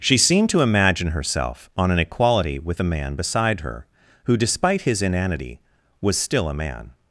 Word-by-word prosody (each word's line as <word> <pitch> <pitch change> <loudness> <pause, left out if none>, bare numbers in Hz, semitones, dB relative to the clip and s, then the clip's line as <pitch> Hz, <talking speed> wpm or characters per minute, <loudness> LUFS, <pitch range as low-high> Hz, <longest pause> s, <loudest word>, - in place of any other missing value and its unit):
She 130 - +5
seemed 195 - +6
to 185 -6 +3
imagine 95 - +3
herself 65 -5 -4
on 90 -1 +1
an 90 - +2
equality 90 - +1
with 85 +6 -6
the - - -3
man 75 -5 -4
beside 100 +3 -1
her, - - -11 0.4
who, 120 - +3
despite 180 - +1
his 120 - 0
inanity, 90 -10 -3 0.4
was - - +1
still - - 0
a 70 - -6
man. 70 -4 -8
90 Hz, 175 wpm, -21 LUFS, 80-115 Hz, 0.4 s, seemed